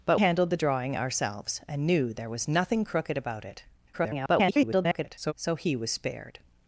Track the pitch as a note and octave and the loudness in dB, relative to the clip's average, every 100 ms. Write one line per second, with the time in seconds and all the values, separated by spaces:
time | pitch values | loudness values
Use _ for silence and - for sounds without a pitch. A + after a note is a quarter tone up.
0 | - E3+ F#3+ E3+ F3+ E3+ D3+ C3 B2+ C3+ | 4 4 6 4 2 2 2 0 -2 -2
1 | B2+ - A#2 G#2 - - - C#3+ D3+ F3 | -2 -2 -4 -4 -8 -10 -6 -2 2 2
2 | B2 A2 A2+ A2+ - D#3 F3+ A3+ G#3+ E3+ | 2 -2 -6 -6 0 0 2 0 0 -2
3 | D#3 D3 A#2+ A2 G2 - - _ _ - | -2 -4 -4 -8 -10 -16 -20 _ _ -4
4 | - C#3 C3+ F3 G3 D4 B3 F#3+ E3+ - | -2 -2 2 4 4 4 4 2 2 -2
5 | D3+ - F3 - - D#3+ F3+ B2+ A2+ - | -4 -4 -6 -4 -4 -2 0 0 -2 -4
6 | - A#2 G#2+ - _ _ | -6 -8 -14 -18 _ _